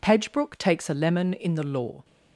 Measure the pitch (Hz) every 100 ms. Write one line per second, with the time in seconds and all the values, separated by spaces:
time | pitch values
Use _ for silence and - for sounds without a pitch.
0 | - 214 - 190 196 - 196 170 - 143
1 | 160 175 180 185 180 160 147 135 120 139
2 | - _ _